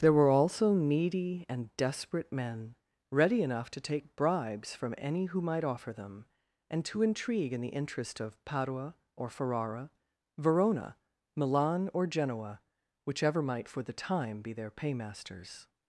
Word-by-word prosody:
There 155 -1 +9
were 145 -2 +9
also 180 +10 +6
needy 180 +2 +2
and 120 -3 -5
desperate 145 +5 -2
men 115 -4 -5 0.4
ready 165 - +6
enough 120 -4 -2
to 140 - -9
take 150 +2 -4
bribes 140 - 0
from 120 -3 -5
any 160 +7 -1
who 185 0 -2
might 165 -1 0
offer 125 -4 -3
them, 100 0 -13 0.5
and 160 +1 -1
to 215 +7 0
intrigue 215 - +1
in 125 - -3
the 125 +2 -6
interest 140 -4 -4
of 110 0 -8
Padua 135 +2 -3 0.2
or 125 - -6
Ferrara, 120 +2 -3 0.5
Verona, 180 +7 +3 0.4
Milan, 150 +6 +2
or 180 +2 +2
Genoa 115 - -2 0.4
whichever 150 +3 +2
might 125 -4 -3
for 130 - -6
the - - -9
time 125 - -3
be 115 +1 -8
their 110 -1 -8
paymasters. 105 - -7
140 Hz, 150 wpm, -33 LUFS, 120-165 Hz, 0.5 s, There